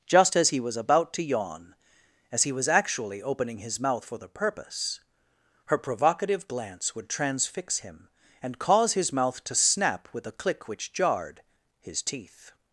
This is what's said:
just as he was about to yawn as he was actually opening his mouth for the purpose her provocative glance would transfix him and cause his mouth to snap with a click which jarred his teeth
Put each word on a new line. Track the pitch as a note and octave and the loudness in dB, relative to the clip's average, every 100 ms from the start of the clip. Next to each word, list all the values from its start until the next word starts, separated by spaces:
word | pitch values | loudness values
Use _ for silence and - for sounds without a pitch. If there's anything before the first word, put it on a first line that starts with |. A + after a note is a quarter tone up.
just | - F3+ F#3 | 8 8 8
as | F3 D#3+ | 4 2
he | C3+ | 0
was | A#2+ A2+ | -4 -4
about | A2 D3+ E3 | 4 4 4
to | - | -6
yawn | D#3+ A#2+ F#2 D#2+ F2 _ _ _ _ _ _ | -2 -2 -2 -10 -16 _ _ _ _ _ _
as | A#2+ | -2
he | C#3+ | 0
was | C3 C3 | 0 2
actually | F3 G3+ - G#2+ G2+ | 2 2 -6 -6 -6
opening | A#2 C3 A#2 A2+ | -6 -4 -4 -6
his | A2+ G#2+ | -10 -4
mouth | C3+ A#2+ | -2 -2
for | - A2+ | -6 -12
the | G#2 | -12
purpose | - G#3 - - - - - _ _ _ _ _ _ | -4 -4 -4 -12 -8 -6 -8 _ _ _ _ _ _
her | - D3+ | -2 -2
provocative | - A2 D3+ F3 G3 G3 - | 0 2 2 2 -2 -2 -4
glance | B2 G#2 F#2 - | -8 -8 -8 -6
would | A2+ G#2 | -8 -8
transfix | - C#3+ C3+ - - F3+ - | -2 -2 0 -4 -4 -6 -6
him | G#2 D#2 - _ _ _ | -6 -18 -20 _ _ _
and | B2+ B2 | -10 -6
cause | - G3+ A3+ | 4 6 6
his | F#3+ E3 | 0 0
mouth | C3+ B2+ - | 2 0 -2
to | - | -4
snap | B2+ - - F#3 F#2 - | 2 2 2 0 -2 -8
with | A#2+ | -10
a | A2 | -10
click | - G3 - - | -4 -2 -2 -8
which | G#2 - | -10 -8
jarred | - F3+ G#2 D#2 - _ _ _ _ | 0 2 2 -4 -14 _ _ _ _
his | - D#2+ | -10 -6
teeth | - C#3 F#2 - - _ _ | -6 -8 -14 -20 -20 _ _